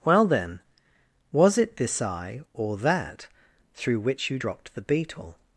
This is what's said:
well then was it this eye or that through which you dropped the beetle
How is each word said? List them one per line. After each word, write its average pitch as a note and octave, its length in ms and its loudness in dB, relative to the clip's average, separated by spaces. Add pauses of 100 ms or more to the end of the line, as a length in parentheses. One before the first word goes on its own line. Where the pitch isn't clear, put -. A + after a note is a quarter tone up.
well F#3+ 220 6
then F2+ 360 0 (680)
was F#3+ 260 6
it A3+ 200 0
this - 240 -2
eye G2 400 -6 (120)
or G#2+ 240 -4
that C#3 500 -2 (460)
through A#2+ 260 -2
which B2+ 300 -2
you C3 100 -4
dropped - 380 -8
the A#2 80 -10
beetle C#3 560 -4 (180)